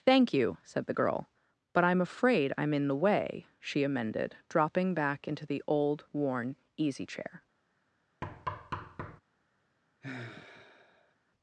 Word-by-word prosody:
"Thank 260 -2 +7
you," - - +2
said - - -5
the - - -3
girl. - - 0 0.5
"But 175 - +6
I'm 180 +1 +5
afraid 180 - +3
I'm 150 0 +1
in 140 0 +1
the 135 - +1
way," 195 +5 +1
she 145 -2 -1
amended, 120 -6 -2
dropping 180 +3 +2
back 145 -3 -1
into 150 0 -5
the 140 -1 -4
old, 145 0 +1
worn, 130 -2 -2 0.2
easy 150 -4 -2
chair. - - -11
150 Hz, 115 wpm, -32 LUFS, 140-175 Hz, 0.5 s, Thank